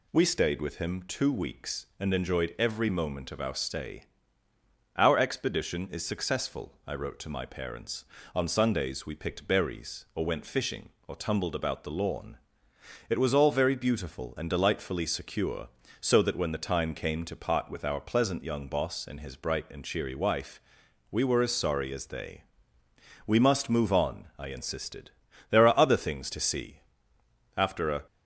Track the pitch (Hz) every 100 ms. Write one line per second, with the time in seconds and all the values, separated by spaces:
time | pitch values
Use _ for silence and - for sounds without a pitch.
0 | _ 156 175 - 82 73 73 - 85 90
1 | - - 143 120 73 - - - - _
2 | 98 95 90 87 85 - 117 110 113 90
3 | 78 69 67 71 67 69 - 80 62 50
4 | - _ _ _ _ _ _ _ _ -
5 | 113 139 131 - 135 - - 87 95 85
6 | - 104 - 131 - 64 50 _ - 71
7 | 69 - 80 67 64 - 64 58 - -
8 | - - - 90 85 - 113 85 67 65
9 | - 76 85 - - 95 76 55 55 -
10 | - - 80 78 - 131 123 - - _
11 | - - - 104 90 73 71 69 - 80
12 | 101 64 52 57 _ _ _ _ - -
13 | - - 127 135 147 131 131 131 127 110
14 | 87 - 60 - 82 90 98 110 - 90
15 | 80 - - - 87 50 57 _ - -
16 | - 117 98 80 85 80 - 87 80 78
17 | 82 80 82 - - 82 - 73 73 71
18 | - 120 110 82 73 73 69 73 80 -
19 | - 73 73 65 82 80 - 73 - 82
20 | 69 67 101 76 - - _ - _ _
21 | _ 107 131 120 120 - 80 71 67 67
22 | - 62 50 82 _ _ _ _ _ _
23 | - - - 110 135 135 - 117 104 95
24 | 73 52 50 - 69 65 - 65 - -
25 | - _ _ - - 110 117 135 147 113
26 | - 71 58 - - 71 58 - _ _
27 | _ _ _ _ _ - 95 - 80 73
28 | - _